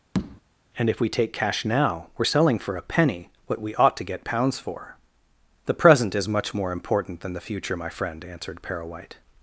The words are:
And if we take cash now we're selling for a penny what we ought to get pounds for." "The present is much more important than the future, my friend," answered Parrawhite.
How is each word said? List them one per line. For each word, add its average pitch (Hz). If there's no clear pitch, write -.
And 117
if 104
we 113
take 113
cash -
now 107
we're 117
selling 139
for 95
a 90
penny 104
what 113
we 107
ought 131
to 107
get 92
pounds 123
for." -
"The -
present 120
is 98
much 104
more 98
important 90
than 92
the 87
future, 98
my 85
friend," 82
answered 87
Parrawhite. 85